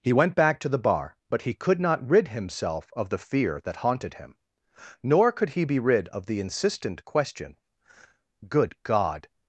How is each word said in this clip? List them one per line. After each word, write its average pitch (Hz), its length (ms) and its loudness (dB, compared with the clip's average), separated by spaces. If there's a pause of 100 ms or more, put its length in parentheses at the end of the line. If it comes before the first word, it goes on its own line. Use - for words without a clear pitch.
He 123 100 4
went 165 220 4
back 156 260 4
to 147 80 -4
the 131 100 0
bar; 87 360 0 (140)
but - 140 -2
he 120 100 -4
could 180 260 0
not 165 280 0
rid 170 220 4
himself 92 680 -6
of 107 140 -4
the 95 100 -2
fear 98 460 -2
that 87 120 -8
haunted - 380 -4
him - 200 -18 (680)
nor 180 280 4
could 208 180 -2
he 170 160 -2
be 143 160 0
rid 113 300 2
of 98 160 -8
the 104 140 -2
insistent 98 680 -4
question" 135 520 -4 (920)
Good 127 360 0
God 87 440 0 (220)